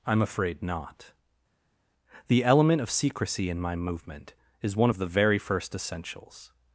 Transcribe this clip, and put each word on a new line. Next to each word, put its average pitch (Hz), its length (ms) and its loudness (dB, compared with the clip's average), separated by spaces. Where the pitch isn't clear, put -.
"I'm 110 160 2
afraid 92 400 -2
not. 85 520 -8
The 120 160 4
element 151 380 4
of 113 80 -6
secrecy 104 600 -2
in 87 100 -4
my 87 160 -4
movement 85 580 -8
is 101 140 -4
one 117 140 4
of 104 100 0
the 95 80 -4
very 101 320 4
first - 380 -4
essentials." - 760 -12